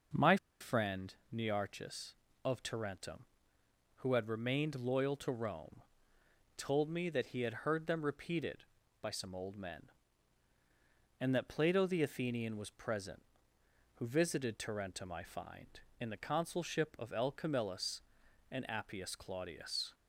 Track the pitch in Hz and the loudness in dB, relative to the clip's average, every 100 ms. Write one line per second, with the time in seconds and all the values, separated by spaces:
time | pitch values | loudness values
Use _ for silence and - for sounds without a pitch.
0 | _ 147 151 196 _ _ - 120 104 95 | _ 6 8 8 _ _ 2 2 2 -2
1 | 95 - _ 113 110 101 98 - - - | -6 -10 _ -2 2 2 0 -6 -10 -8
2 | - - _ _ 135 127 - 117 107 95 | -12 -16 _ _ -2 -2 -2 -4 -4 -6
3 | - - - _ _ _ _ _ _ _ | -10 -12 -18 _ _ _ _ _ _ _
4 | 131 123 110 110 120 139 151 135 123 131 | 2 4 4 -2 2 2 2 0 2 4
5 | 139 143 - 120 110 82 - - - _ | 2 0 -2 -2 -2 -4 -10 -16 -20 _
6 | _ _ _ _ _ - - 143 151 170 | _ _ _ _ _ -10 2 2 4 0
7 | 175 147 - 127 120 113 151 160 160 165 | 2 0 0 0 0 0 0 0 2 2
8 | 147 - - 170 120 - - _ _ _ | 0 -2 -2 0 0 -6 -16 _ _ _
9 | 107 - 95 92 95 101 92 78 - _ | -6 -4 -6 -6 -6 -6 -8 -8 -14 _
10 | _ _ _ _ _ _ _ _ _ _ | _ _ _ _ _ _ _ _ _ _
11 | _ _ 131 127 - - 160 190 185 180 | _ _ 2 2 2 2 4 6 4 2
12 | 135 - 123 120 113 107 101 - - 107 | 2 2 -2 0 -2 -4 -8 -8 -2 -2
13 | 98 - - _ _ _ _ _ _ - | -4 -12 -18 _ _ _ _ _ _ -8
14 | 120 143 170 151 123 107 - 104 95 - | 0 4 4 2 -2 -4 -4 -2 -4 -6
15 | 92 82 90 - 92 90 - - - - | -6 -8 -6 -8 -8 -14 -16 -20 -20 -8
16 | 117 101 - 151 165 180 160 - 151 - | -6 -6 0 0 0 -4 -2 0 0 -2
17 | 117 104 131 - 160 135 101 92 - - | -4 0 0 0 0 2 0 -2 -6 -6
18 | _ - - - _ 131 - 110 - 101 | _ -20 -20 -20 _ -8 -4 -4 -4 -8
19 | 90 - - 92 90 78 - - - - | -8 -10 -6 -6 -6 -8 -6 -4 -4 -8